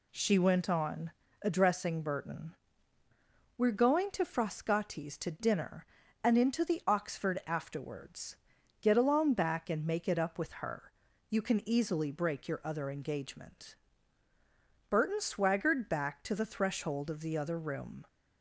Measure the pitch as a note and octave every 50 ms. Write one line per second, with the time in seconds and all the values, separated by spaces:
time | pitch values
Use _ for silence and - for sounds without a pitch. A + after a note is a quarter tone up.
0 | _ _ - - - - G3+ F#3+ F3+ F#3 F#3 F3+ F3 - F3+ E3 D#3 D3+ - D#3
1 | E3 E3 - _ _ _ _ _ - G#3 D#3+ F#3 F#3+ F3+ F3 - - F3 E3 D#3+
2 | D3+ D3+ C#3+ C#3 - - - - D#3 D#3+ - _ _ _ _ _ _ _ _ _
3 | _ _ _ _ _ _ _ _ _ _ _ - A#3+ B3 G#3 F#3+ A#3+ B3+ C#4+ F4
4 | G4 G4+ - - F4+ - - - A3+ G3 - - - - G3+ G#3+ G3+ - - -
5 | C#3+ D3 - - - E3+ D#3 - A3 A3+ G#3+ E3 C#3 - - - - _ _ _
6 | _ _ _ _ - A#3+ A#3 A#3+ B3 C4+ - - E4 - E4+ E4 - - G#3 G3
7 | - - - - - F#3+ F3+ - - - E3 D#3+ - - - D3+ B2+ C3 A2+ -
8 | C#3 - - - - - - _ _ _ _ _ _ _ _ _ - G#3+ G#3+ A#3
9 | B3+ C#4 D4 D4+ D#4+ D4+ A#3+ G3+ E3 D#3+ D#3+ E3 - - E3 D#3 D3+ D#3+ D#3+ F3
10 | - - E3+ E3 D#3+ E3 _ - E3 - - - - A#2+ A#2 - - - _ _
11 | _ _ _ _ _ _ G#3+ A3 A3 - A#3 G3+ - - A#3 A#3+ A3+ - F3+ D#3
12 | D#3 D3 D3 - F3 E3+ D3 C3 - - D#3+ - - D3+ D#3 D3+ C#3 C#3 C#3 C#3+
13 | C3+ - D3+ C#3+ C3 - - - - - - _ - - - _ _ _ _ _
14 | _ _ _ _ _ _ _ _ _ _ _ _ _ _ _ _ _ _ G#3 G#3
15 | C#4+ F4 G4+ G#4 - - - - G3 F#3+ G3 G3 G3+ D4+ D#4+ C4+ G#3 - D#3+ D3+
16 | C#3+ C#3+ - _ _ - G#3+ F3+ A3 - - - G3 F#3+ - - - - C#3+ C#3+
17 | D3 D#3 D#3 D3+ D#3+ D#3+ D#3+ D#3 D3 D#3 E3+ E3 D#3 D#3 C#3 C3 B2+ A#2 A2+ C3+
18 | D3+ _ _ _ _ _ _ _